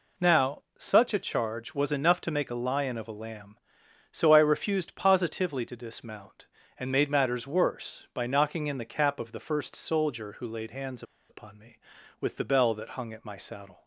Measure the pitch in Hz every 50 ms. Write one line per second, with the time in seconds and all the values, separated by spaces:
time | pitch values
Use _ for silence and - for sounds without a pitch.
0 | _ _ _ _ 180 175 170 147 131 135 147 - _ _ _ _ - - - 208
1 | 240 - - 202 - - - 131 117 110 110 117 113 - - 143 143 135 147 139
2 | 143 170 175 - - 165 151 147 143 - 123 120 123 127 131 143 143 131 120 113
3 | 107 - 107 104 110 113 113 107 101 101 104 _ _ _ _ _ _ _ _ _
4 | _ _ - - - 156 156 151 151 151 151 - - 208 202 196 - - _ -
5 | - 196 190 180 185 156 - - 185 165 143 131 117 - 131 110 123 113 - -
6 | - 113 110 104 98 98 _ - - _ _ _ _ _ _ - 127 131 131 135
7 | 147 139 143 143 135 120 123 120 110 135 151 185 175 113 95 - - - - -
8 | - _ _ 127 120 123 135 139 151 143 - 160 151 147 143 131 117 - - -
9 | 151 143 139 - 117 107 110 107 - - 156 151 135 - - - - - 160 160
10 | 156 151 123 117 110 104 98 - 127 113 113 113 110 110 110 135 135 135 131 117
11 | 120 _ _ _ _ _ _ - - 104 101 104 110 120 - _ _ - - -
12 | - - _ _ - 131 - - 123 107 135 135 123 117 110 107 110 - - -
13 | 120 113 110 110 _ 107 101 98 - - 113 101 101 95 92 - _